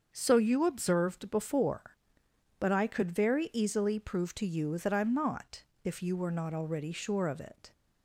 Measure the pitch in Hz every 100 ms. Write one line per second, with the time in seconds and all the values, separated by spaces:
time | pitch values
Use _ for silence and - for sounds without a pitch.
0 | _ - - 240 220 254 339 247 - 175
1 | 180 - 202 214 - 285 175 - - _
2 | _ _ _ _ _ _ 196 196 220 -
3 | 180 175 214 277 330 233 214 214 208 214
4 | - 185 175 - 202 165 151 170 202 202
5 | 214 262 294 - - - _ _ 180 -
6 | 180 180 180 170 160 160 156 160 151 170
7 | - 202 175 127 - - - _ _ _